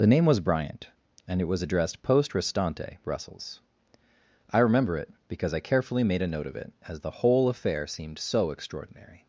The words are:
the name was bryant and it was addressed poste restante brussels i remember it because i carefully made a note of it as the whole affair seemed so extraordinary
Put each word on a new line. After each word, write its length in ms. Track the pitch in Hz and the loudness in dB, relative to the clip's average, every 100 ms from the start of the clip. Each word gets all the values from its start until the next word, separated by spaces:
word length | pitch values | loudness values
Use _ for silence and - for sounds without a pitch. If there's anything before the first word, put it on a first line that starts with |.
the 60 | 107 | 6
name 180 | 143 | 6
was 140 | 165 117 | 6 4
bryant 480 | 85 80 73 - - _ _ - - | 2 0 -2 -10 -18 _ _ -20 -4
and 140 | 90 | -2
it 20 | |
was 180 | 85 90 | 0 -2
addressed 400 | 80 90 82 - | 0 0 0 -4
poste 320 | - 135 143 | 2 2 2
restante 640 | 95 - 104 90 - - - | -4 -2 -2 -2 -4 -10 -10
brussels 560 | - 71 - - - - _ _ _ _ _ _ _ _ _ | -8 -8 -8 -16 -16 -18 _ _ _ _ _ _ _ _ _
i 100 | 110 | 4
remember 360 | 120 120 117 80 | 4 4 2 -2
it 160 | - - _ | -6 -16 _
because 260 | 104 85 | -4 -2
i 60 | 80 | -2
carefully 440 | - 131 127 123 | 0 0 0 0
made 180 | 113 90 | 2 2
a 40 | 90 | 0
note 220 | 78 73 | -4 -6
of 80 | 55 | -8
it 160 | - _ - | -14 _ -14
as 140 | 80 | -8
the 80 | 80 - | -10 0
whole 300 | 120 127 127 | 2 4 2
affair 360 | 123 107 76 73 | 0 -2 -2 -6
seemed 320 | - 78 76 | -10 -12 -10
so 320 | - 117 87 | -2 0 0
extraordinary 680 | 71 - 80 - - - - | -4 -10 -12 -12 -18 -20 -20